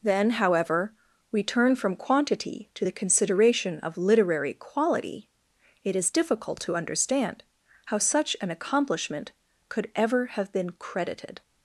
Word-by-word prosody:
Then, 205 +1 +3
however, 180 -2 +1 0.4
we 210 -2 0
turn 245 +5 +3
from 200 -7 -2
quantity 265 -2 -1
to 205 - -3
the 185 - -1
consideration 205 -1 +4
of 160 +2 -8
literary 180 -6 +3
quality, 290 +4 -3 0.6
it 195 -2 -2
is 185 -1 +3
difficult 320 - -1
to 175 - -3
understand 170 - -1 0.4
how 210 - -1
such 300 +9 +3
an 200 - -4
accomplishment 275 +12 -2 0.4
could 220 0 -5
ever 250 +4 +2
have 200 -4 -5
been 185 -2 -3
credited. 180 0 -8
205 Hz, 135 wpm, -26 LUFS, 185-245 Hz, 0.6 s, consideration